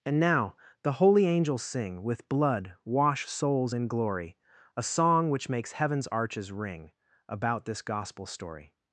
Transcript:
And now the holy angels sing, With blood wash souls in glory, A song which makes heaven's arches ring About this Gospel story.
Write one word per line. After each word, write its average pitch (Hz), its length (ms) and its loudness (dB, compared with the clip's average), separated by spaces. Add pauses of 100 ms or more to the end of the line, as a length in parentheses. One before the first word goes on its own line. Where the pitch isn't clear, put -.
And 147 140 2
now 156 360 2 (280)
the 143 100 0
holy 196 340 6
angels 165 340 2
sing, 92 420 -6
With 117 240 -4
blood 123 480 0 (100)
wash 139 420 0
souls 131 480 0
in 120 140 -2
glory, 104 500 -2 (400)
A 123 60 -4
song 165 460 4
which 139 200 -2
makes 120 240 -4
heaven's 147 340 0
arches 110 440 -4
ring 95 400 -10 (360)
About 113 380 -2
this 110 160 -6
Gospel 104 440 -8
story. 80 480 -12 (200)